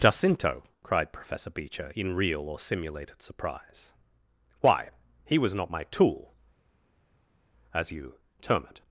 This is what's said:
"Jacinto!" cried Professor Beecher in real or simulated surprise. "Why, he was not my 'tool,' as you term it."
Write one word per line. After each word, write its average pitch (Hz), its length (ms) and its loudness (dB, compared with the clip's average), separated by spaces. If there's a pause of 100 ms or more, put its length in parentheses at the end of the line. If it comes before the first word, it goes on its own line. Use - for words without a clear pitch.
"Jacinto!" 104 600 4 (180)
cried 82 320 0
Professor - 380 -10
Beecher 76 420 -10
in 95 220 -4
real 78 320 0
or 76 100 -8
simulated 78 640 -6
surprise. - 680 -10 (720)
"Why, 90 300 4 (340)
he 156 120 2
was 107 160 2
not 92 160 -2
my 80 140 -4
'tool,' - 500 2 (1400)
as 82 180 -4
you 73 280 -12 (200)
term 92 300 0
it." - 100 -20 (100)